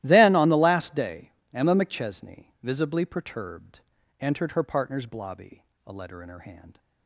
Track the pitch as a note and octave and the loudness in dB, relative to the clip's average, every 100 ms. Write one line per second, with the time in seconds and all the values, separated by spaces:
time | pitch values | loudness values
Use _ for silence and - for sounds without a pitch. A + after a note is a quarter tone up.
0 | C3+ G3 G#3 F#3 D3+ D#3 E3 F3 - C#3+ | 6 8 8 6 4 4 4 2 -2 -6
1 | G#2 E2 - _ _ B2 D3+ F#3+ - - | -6 -8 -18 _ _ -2 2 2 0 -6
2 | A2+ F#2 F2+ - _ _ A#2 C3+ D3+ E3 | -8 -10 -16 -20 _ _ -6 -4 -2 -2
3 | F3 F3 - A#2 F#2 E2+ F#2 - _ _ | -4 -6 -10 -12 -12 -14 -20 -20 _ _
4 | _ _ C3+ D3 E3 E3+ D#3+ C#3+ B2+ C3+ | _ _ -6 -4 -2 -4 -2 -4 -4 -8
5 | A#2+ A2+ G2 F#2 G2 - _ _ - G2 | -8 -12 -12 -14 -18 -20 _ _ -16 -14
6 | F2+ F2+ F2 F2 - E2 E2+ _ _ _ | -14 -16 -16 -18 -18 -20 -20 _ _ _